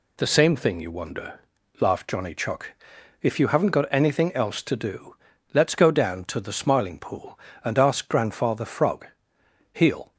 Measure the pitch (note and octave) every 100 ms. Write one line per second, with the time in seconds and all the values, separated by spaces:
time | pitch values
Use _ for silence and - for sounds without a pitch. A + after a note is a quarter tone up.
0 | _ - B2 - D#3 C#3+ A#2+ F2 E2 E2+
1 | D#2 - - - _ _ _ _ G2+ F2+
2 | - G2 F#2 D#2 - E2+ - _ - -
3 | - _ C3+ - C3+ D3+ G3 D#3 C#3+ C3+
4 | D3+ C3+ E3 C3+ G#2 - - A#2 A2 F#2+
5 | - - _ _ _ C#3+ D#3+ - E3 D3+
6 | G#2 F#2 F2+ A#2 G2+ - - C3+ F#2+ D#2+
7 | - - - - - - A#2 A2+ C#3 -
8 | - C3+ A2 - A#2+ A2 A2+ - C3 D2+
9 | - _ _ _ _ _ _ - E3 D2
10 | -